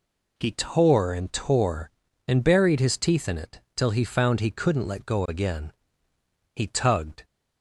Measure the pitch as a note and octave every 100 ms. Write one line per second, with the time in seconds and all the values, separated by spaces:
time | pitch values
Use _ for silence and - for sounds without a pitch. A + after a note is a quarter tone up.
0 | _ _ _ _ A#2 - - D#3+ E3 B2
1 | F2+ F2+ F#2 - - C3 G2 D#2+ D#2+ _
2 | _ _ - C3 C3+ F3+ F#3 C3+ B2+ -
3 | - E3+ - E2 - - _ - B2+ G#2+
4 | A#2 - B2 A#2 A2 - F3 D3 G2+ G2
5 | - A2 F2+ E2+ G2 D#2+ D2+ _ _ _
6 | _ _ _ _ _ - G#2 - B2+ G2+
7 | D#2 - - _ _ _